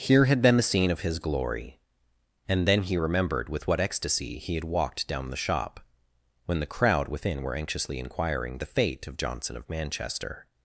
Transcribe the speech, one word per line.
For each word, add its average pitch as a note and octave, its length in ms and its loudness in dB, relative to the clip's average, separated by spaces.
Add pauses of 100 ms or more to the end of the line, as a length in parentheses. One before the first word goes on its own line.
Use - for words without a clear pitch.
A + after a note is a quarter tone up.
Here C3+ 240 8
had C3 160 4
been B2 160 8
the A#2+ 80 6
scene F#2 300 4
of - 80 -2
his D#2+ 180 -2
glory! B1 640 -4 (640)
And F#2 220 2
then G2+ 140 4
he F#2 140 0
remembered D#2+ 540 0
with D#2 180 -4
what F2 140 2
ecstasy - 580 -4
he - 180 -4
had D#2 100 -4
walked E2 420 -2
down C2+ 220 -4
the C#2 80 -6
shop, - 420 -4 (640)
when E2+ 160 0
the D2+ 60 -2
crowd F2 420 2
within D2 340 -2
were C2 140 -4
anxiously D2 420 -6
inquiring B1+ 600 -4
the - 80 -4
fate D#2 420 -2
of C2+ 80 -10
Johnson A#1+ 400 -6
of A#1+ 140 -12
Manchester. - 760 -6 (160)